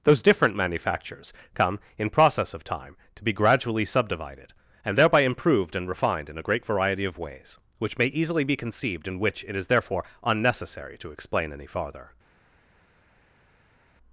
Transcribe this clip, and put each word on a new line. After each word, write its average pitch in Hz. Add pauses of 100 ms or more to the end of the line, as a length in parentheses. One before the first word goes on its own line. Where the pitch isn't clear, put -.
Those 147
different 139
manufactures 90 (220)
come, 98 (180)
in 107
process 143
of 85
time, 71 (180)
to -
be 110
gradually 110
subdivided, 78 (300)
and 101
thereby 156
improved 123
and 90
refined 90
in 78
a 80
great 101
variety 98
of 90
ways, 71 (180)
which -
may 123
easily 156
be 139
conceived, 107
and 92
which 101
it 101
is 95
therefore 101 (180)
unnecessary 110
to 80
explain 78
any 71
farther. 71 (2000)